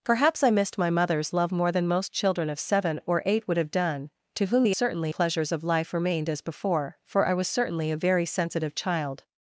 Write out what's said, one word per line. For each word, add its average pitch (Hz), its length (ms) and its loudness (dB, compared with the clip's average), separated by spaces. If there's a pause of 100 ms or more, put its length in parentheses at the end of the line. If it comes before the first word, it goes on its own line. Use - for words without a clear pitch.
Perhaps 262 400 2
I 262 60 6
missed 202 280 2
my 175 120 2
mother's 170 420 2
love 175 200 0
more 175 200 2
than 175 160 0
most 180 240 0
children 180 380 0
of 147 100 -4
seven 190 460 0
or 170 200 0
eight 208 220 0
would 170 100 0
have 160 120 0
done, 151 400 -4 (260)
to 196 120 0
whom 247 180 4
the 202 140 2
certainly 165 420 -2
pleasures 160 440 0
of 160 120 -4
life 165 300 0
remained 170 340 0
as 151 140 -4
before; 160 640 -4
for - 220 2
I 185 80 0
was 180 140 -2
certainly 165 420 -2
a 156 60 0
very 175 300 2
sensitive 165 480 -4
child. 151 500 -4 (220)